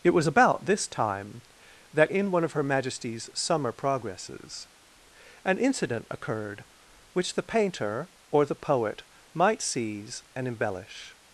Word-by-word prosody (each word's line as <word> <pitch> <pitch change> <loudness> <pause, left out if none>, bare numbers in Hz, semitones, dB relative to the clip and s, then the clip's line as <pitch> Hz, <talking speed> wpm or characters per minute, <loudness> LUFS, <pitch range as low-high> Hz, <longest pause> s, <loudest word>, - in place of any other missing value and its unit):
It 175 - +7
was 170 -3 +4
about 240 +8 +6
this 200 +3 +2
time, 105 +2 -3 0.5
that 155 +1 +6
in 195 0 +1
one 175 -2 +3
of 165 - -2
her 150 0 +1
majesty's 130 -4 -2
summer 150 -9 +1
progresses 120 -7 -5 0.8
an 190 0 +3
incident 235 - 0
occurred 105 -2 -7 0.5
which 180 0 0
the - - -1
painter 175 - -1 0.2
or 145 -1 +5
the - - -4
poet - - -1 0.3
might 190 +7 +4
seize 110 -2 -3
and 130 -1 -4
embellish. 100 -6 -6
140 Hz, 140 wpm, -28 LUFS, 115-180 Hz, 0.8 s, It